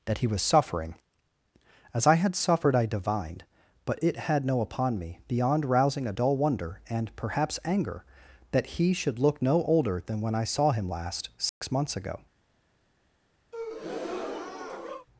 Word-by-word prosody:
That 110 - -2
he 125 - +1
was 105 -5 -1
suffering 80 0 +3 1.0
as 120 +4 +1
I 155 - +10
had 180 +2 +1
suffered 165 -7 +3
I 120 -2 +4
divined, 100 -5 -4 0.4
but - - -3
it 170 +1 +2
had 150 -5 0
no 130 -2 +1
upon 125 +2 -1
me 85 -1 -10
beyond 125 +5 +1
rousing 135 0 +2
a 105 - -4
dull 125 +7 +1
wonder 105 - -1
and 115 -2 -4
perhaps 145 +7 -2
anger, 185 +4 -2 0.5
that - - 0
he 175 +1 +3
should 145 - -2
look 145 +3 +2
no 145 +7 +4
older 125 - +2
than 110 -1 -4
when 110 0 -2
I 110 - 0
saw 145 +6 +3
him 105 -8 -3
last, 85 +1 -5
six - - -3
months 140 +3 -1
ago. - - -7
125 Hz, 155 wpm, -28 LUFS, 105-150 Hz, 1.0 s, I